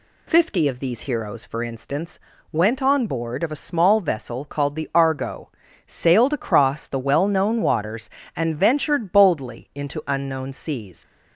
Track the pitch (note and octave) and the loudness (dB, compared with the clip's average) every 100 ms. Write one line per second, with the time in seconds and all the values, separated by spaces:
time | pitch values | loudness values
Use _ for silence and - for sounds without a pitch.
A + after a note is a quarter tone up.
0 | _ _ - E4 E4+ F#3 D3 B2+ C3 A#2+ | _ _ 0 2 2 0 -2 -2 -6 -6
1 | - A#2 G#2+ A2 - A#2 A#2+ A#2 - C#3+ | -4 -4 -4 -8 -6 -4 -4 -6 -6 -6
2 | E3 - _ _ _ D3+ F#3+ B3+ C4+ C#4+ | -4 -10 _ _ _ 2 2 2 0 0
3 | G#3+ C3 A#2 C3 D#3 D3+ - E3+ F3+ A3 | 0 -4 -4 -4 -4 -4 -4 2 4 4
4 | E3 A2 - B2 D3 - D3 D3 D#3+ E3+ | 0 -4 -4 -6 -4 -2 0 -2 0 2
5 | E3 D3 A#2 - - _ _ _ - - | 2 2 -4 -6 -14 _ _ _ -10 0
6 | E3+ F#3 B3+ C#4+ - D#3+ C3+ D3 - C3+ | 4 6 4 0 2 4 4 0 -6 -4
7 | C3+ D3 G3+ G3 G3+ A#3 E3 A#2 G#2+ A2+ | 0 2 2 0 0 0 2 0 -2 -8
8 | - - - - E3 D3+ G3 C#4+ - D4 | -12 -18 -14 -4 -2 2 2 2 0 -2
9 | G3+ G3+ G3 D#3 B2+ A2+ - C#3+ C#3+ D#3 | 2 6 6 4 -4 -10 -12 -8 -6 -6
10 | - C#3 C#3 C3+ C3 C3 - C3+ G2+ - | -4 -4 -2 -6 -6 -6 -4 -4 -4 -10
11 | - _ _ | -10 _ _